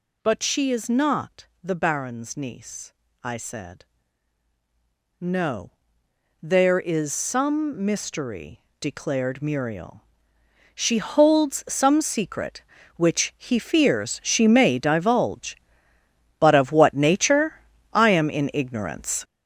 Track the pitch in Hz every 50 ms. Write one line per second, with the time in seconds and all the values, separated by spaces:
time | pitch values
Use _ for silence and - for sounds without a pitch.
0 | _ _ _ _ _ 220 220 _ - - - 285 277 269 247 226 - - 233 254
1 | 294 302 247 156 - - _ - - _ _ _ - 170 190 160 185 170 151 143
2 | 131 127 120 117 117 113 - 147 143 123 113 110 113 - - - - - _ _
3 | _ _ _ _ - 123 120 113 - - - 110 95 87 85 78 - _ _ _
4 | _ _ _ _ _ _ _ _ _ _ _ _ _ _ _ _ _ _ _ _
5 | _ _ _ _ 175 175 180 185 175 151 123 98 87 - _ _ _ _ _ _
6 | _ _ _ _ _ _ _ _ - 151 185 185 185 185 180 185 - 175 165 156
7 | 151 143 - - - - - 254 277 294 294 302 311 302 269 - 196 202 208 190
8 | - - - 165 143 120 107 85 76 73 120 _ _ _ _ _ - 147 _ -
9 | - 165 139 131 127 127 131 139 147 151 151 139 127 117 107 90 82 - - 104
10 | _ _ _ _ _ _ _ _ _ _ _ _ _ _ _ - - - 233 220
11 | - - - 294 302 311 311 311 311 277 - - - - - - 269 269 294 311
12 | 311 - - 240 190 - - - 80 67 _ - _ _ _ - - _ _ -
13 | 170 170 160 - - - _ _ - - 254 220 - - - 320 294 226 135 107
14 | 101 120 - - - - - - 226 220 220 262 247 170 123 127 - 151 156 165
15 | 170 220 247 233 156 107 87 - - - - _ _ _ _ _ _ _ _ _
16 | _ _ _ _ _ _ _ _ 160 156 147 139 131 127 151 156 151 - - 139
17 | 147 151 180 - - - 285 285 311 311 - _ _ _ _ _ _ _ - 202
18 | 226 220 190 165 151 151 - 147 143 131 - 143 131 127 123 110 101 82 65 -
19 | - - - - - _ _ _ _